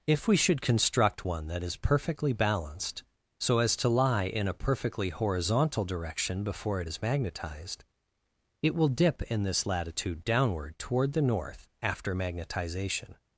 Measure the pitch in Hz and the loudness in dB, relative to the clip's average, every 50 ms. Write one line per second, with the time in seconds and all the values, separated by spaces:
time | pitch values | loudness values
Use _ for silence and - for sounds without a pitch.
0 | _ - 156 - - - 208 165 - - 175 139 - - 120 110 - - - 127 | _ 2 0 2 4 4 4 4 4 2 2 2 2 2 2 4 2 2 4 4
1 | 110 101 - - - 92 85 80 78 78 85 87 90 87 - - - - 143 143 | 4 4 2 0 -4 -2 -2 -2 -4 -4 -4 -4 -4 -4 -6 0 2 4 4 4
2 | - - 156 - 151 143 120 104 110 104 107 92 80 73 76 92 - - - - | 2 -2 -4 0 0 -2 2 2 2 2 2 0 -2 -6 -8 -8 -8 -8 -8 -10
3 | - _ _ _ _ _ _ _ - - 123 117 117 113 - - - 120 117 123 | -18 _ _ _ _ _ _ _ 0 2 4 4 4 2 0 2 2 2 4 4
4 | 131 135 120 104 92 92 - 110 101 95 92 - - - 135 - - 117 - - | 4 4 2 2 0 0 0 0 0 0 -2 0 0 0 0 0 -2 -4 -2 -2
5 | 98 92 - - 113 104 92 90 85 87 110 127 156 151 - 120 98 90 92 85 | -4 -4 -2 0 0 2 2 0 2 2 2 2 2 2 0 -2 -2 -2 -4 -4
6 | 82 80 - - - - 92 95 101 104 92 - - 107 101 92 85 87 87 - | -4 -6 -4 -4 -4 -2 -2 -2 -2 -4 -4 -4 -2 -2 -2 -2 -2 -4 -6 -4
7 | - 113 135 143 127 87 - - - 80 76 73 85 92 - - - _ _ _ | -2 -2 0 0 -2 -4 -4 -6 -10 -8 -10 -10 -12 -12 -14 -14 -16 _ _ _
8 | _ _ _ _ _ _ _ _ _ _ _ _ - 156 147 165 160 147 123 117 | _ _ _ _ _ _ _ _ _ _ _ _ -2 0 2 2 2 2 4 4
9 | 170 170 - - - - 117 107 101 95 92 - - 104 92 87 85 85 82 - | 4 2 2 0 -4 -2 -2 0 0 0 0 -2 0 0 -2 -2 -2 -4 -6 -4
10 | - 95 85 80 - - 113 123 139 117 90 78 73 78 - _ - - 123 123 | -4 -4 -6 -4 -2 0 2 2 2 2 0 -2 -6 -10 -12 _ -6 -2 0 0
11 | 135 139 139 160 147 127 113 92 69 65 - - - _ _ _ - 104 92 - | 0 0 0 2 2 2 2 0 -2 -6 -12 -16 -20 _ _ _ -4 -4 -4 -2
12 | - 98 92 95 92 90 85 87 82 - - 95 87 85 85 92 98 95 - - | -4 -4 -2 -2 -2 -4 -4 -6 -8 -6 -4 -4 -4 -4 -4 -4 -4 -4 -4 -6
13 | - - 85 _ _ _ _ | -8 -12 -18 _ _ _ _